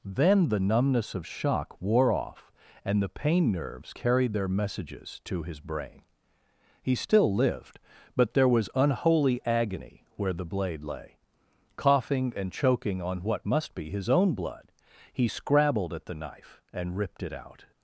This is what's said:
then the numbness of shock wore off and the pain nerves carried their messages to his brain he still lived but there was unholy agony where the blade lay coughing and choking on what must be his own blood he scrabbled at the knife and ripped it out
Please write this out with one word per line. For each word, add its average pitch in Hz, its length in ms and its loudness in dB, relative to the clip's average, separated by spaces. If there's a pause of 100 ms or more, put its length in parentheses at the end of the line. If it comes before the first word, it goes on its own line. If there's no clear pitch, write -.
then 151 460 2
the 104 100 2
numbness 117 540 2
of 85 140 -6
shock - 520 -4
wore 113 320 2
off 64 400 -4 (320)
and 101 200 2
the 95 60 -2
pain 156 420 0
nerves 67 420 -6
carried 123 440 0
their 98 160 0
messages 95 760 -4
to 90 180 -4
his 80 160 -8
brain 76 440 -8 (800)
he 127 120 0
still 151 380 4
lived 101 460 0 (360)
but 123 200 2
there 131 140 6
was 117 260 4
unholy 139 720 2
agony 110 600 -2 (120)
where 95 180 0
the 87 100 -4
blade 85 400 -4
lay 69 320 -10 (600)
coughing 131 600 0
and 95 160 -4
choking 110 480 0
on 90 220 -4
what 101 220 -2
must 127 300 -2
be 78 140 -8
his 95 200 -4
own 165 260 2
blood 76 360 -8 (420)
he 123 140 0
scrabbled 120 680 0
at 80 120 -8
the 87 100 -8
knife - 460 -14 (120)
and 90 240 -4
ripped 101 260 -6
it 78 100 -6
out - 320 -14 (180)